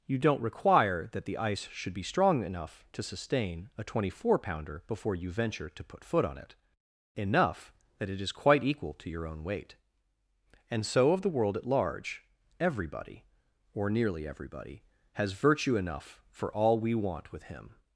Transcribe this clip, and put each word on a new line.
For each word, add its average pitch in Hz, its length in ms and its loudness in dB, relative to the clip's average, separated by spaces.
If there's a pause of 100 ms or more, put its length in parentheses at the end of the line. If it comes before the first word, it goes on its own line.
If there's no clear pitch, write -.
You 135 120 0
don't 139 240 4
require 113 680 2
that - 180 -6
the 98 120 -4
ice 104 300 -2
should - 260 -8
be 95 100 -6
strong 180 400 2
enough 85 500 -8
to - 100 -6
sustain 95 760 -4
a 107 60 -8
twenty 104 260 -2
four 226 300 0
pounder 76 480 -6
before 107 280 -2
you 87 140 -6
venture 101 400 -4
to - 140 -14
put - 220 -16
foot 165 200 2
on 71 120 -8
it, - 180 -18 (600)
enough 107 580 0 (260)
that 101 100 -4
it 95 100 -6
is 98 120 -4
quite 143 320 6
equal 123 320 -2
to - 140 -12
your 82 180 -6
own 78 160 -10
weight; 92 320 -6 (960)
and 110 140 0
so 135 280 6
of 190 80 0
the 190 140 -2
world 104 200 2
at 110 120 -4
large, 120 560 -2 (360)
everybody, 101 680 -4 (480)
or 101 180 0
nearly 101 360 0
everybody, 69 560 -12 (300)
has 101 200 -2
virtue 139 440 4
enough 87 540 -6
for - 200 -4
all 113 280 4
we 113 160 0
want 95 360 -4
with 82 120 -12
him. 53 320 -14 (200)